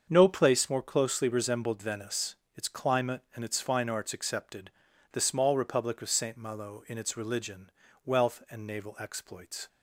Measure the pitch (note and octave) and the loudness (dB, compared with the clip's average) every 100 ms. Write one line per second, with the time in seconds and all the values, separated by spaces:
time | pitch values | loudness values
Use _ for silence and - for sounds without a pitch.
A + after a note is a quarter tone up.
0 | _ E3+ F#3+ - C#3+ B2+ - C3+ - D3+ | _ 8 8 8 6 6 2 -2 0 0
1 | C3 - B2+ B2 A2+ A#2+ A#2 G#2 G#2+ G#2 | 0 2 0 0 0 -2 -2 -2 -4 -6
2 | G2+ - - - _ - - - C#3+ B2+ | -6 -6 -6 -10 _ -10 -10 -4 0 2
3 | B2 B2+ _ - A2+ - - B2+ A#2 A2 | 0 -6 _ -10 -6 -4 0 0 0 -4
4 | G2+ - - A2 - G2+ G2 _ _ _ | -6 -6 -4 -4 -6 -14 -14 _ _ _
5 | _ - - C3+ C3+ C#3 A#2+ B2+ A#2 A#2 | _ -2 0 4 4 4 2 0 -2 -6
6 | A2 - A#2 A2+ A2 G#2+ G#2 G#2+ - A2+ | -2 -2 -2 -8 -10 -10 -10 -14 -10 -8
7 | A2 - A2 A#2+ G#2+ F#2+ F#2+ _ - _ | -6 -6 -4 -4 -4 -14 -18 _ -20 _
8 | - B2+ A#2+ - - A#2 G#2+ G#2+ G2+ G#2 | 0 2 2 0 -16 -12 -8 -8 -10 -12
9 | G#2+ - - F#2 F2+ - - _ | -10 -12 -12 -18 -12 -14 -14 _